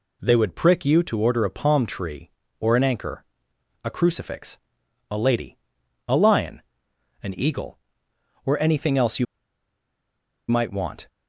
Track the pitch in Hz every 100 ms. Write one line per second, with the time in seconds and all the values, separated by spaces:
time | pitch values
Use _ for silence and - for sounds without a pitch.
0 | _ _ 107 120 107 - 165 175 143 160
1 | 170 110 110 120 101 - 147 147 117 -
2 | 87 73 71 _ _ _ 110 120 135 120
3 | 80 - _ _ _ _ _ _ 120 -
4 | 175 - - - - - _ _ _ _
5 | _ 107 123 117 67 _ _ _ _ _
6 | - 139 208 170 82 53 _ _ _ _
7 | _ _ 101 87 135 - 65 - _ _
8 | _ _ _ _ - 143 160 151 151 135
9 | 120 - 123 _ _ _ _ _ _ _
10 | _ _ _ _ - 120 113 98 90 -
11 | - _